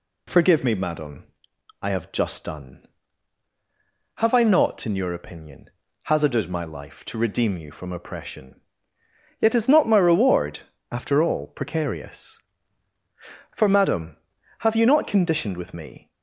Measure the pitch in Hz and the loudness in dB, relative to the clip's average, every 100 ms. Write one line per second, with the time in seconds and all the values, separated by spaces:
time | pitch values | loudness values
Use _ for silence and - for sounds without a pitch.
0 | _ _ - 180 170 160 131 101 92 82 | _ _ 0 2 4 4 2 0 -2 -6
1 | 76 69 - _ _ _ _ _ 101 95 | -10 -12 -18 _ _ _ _ _ -4 -4
2 | - - 87 - - 78 65 71 _ _ | -4 -2 -2 -2 -6 -10 -12 -20 _ _
3 | _ _ _ _ _ _ _ _ _ _ | _ _ _ _ _ _ _ _ _ _
4 | _ - 226 247 226 180 120 - 117 98 | _ -2 2 4 4 4 2 0 -4 -2
5 | 92 87 - 85 78 67 - _ _ _ | -2 -4 -8 -12 -12 -16 -20 _ _ _
6 | - 151 147 120 87 87 82 76 73 - | -2 2 2 0 0 -4 -6 -10 -12 -14
7 | - 113 113 120 117 90 76 - 90 90 | -10 -2 0 2 0 -2 -8 -10 -8 -8
8 | - 87 - - 65 - _ _ _ _ | -8 -10 -10 -14 -16 -20 _ _ _ _
9 | _ _ _ _ 220 233 - 254 208 220 | _ _ _ _ 2 2 6 4 6 4
10 | 175 170 254 90 73 - - _ _ 123 | 4 4 4 2 0 -8 -18 _ _ -10
11 | - 143 165 85 73 - 135 160 147 85 | -2 0 2 -2 -6 -8 -6 -4 -4 -6
12 | - - - - _ _ _ _ _ _ | -8 -12 -12 -14 _ _ _ _ _ _
13 | _ _ - - _ - 202 202 185 92 | _ _ -20 -20 _ 0 4 4 2 0
14 | 82 - _ _ _ _ 220 220 226 294 | -4 -14 _ _ _ _ 0 2 4 4
15 | 208 202 175 156 104 90 87 85 73 57 | 2 0 2 0 -2 -6 -8 -10 -12 -16
16 | _ _ | _ _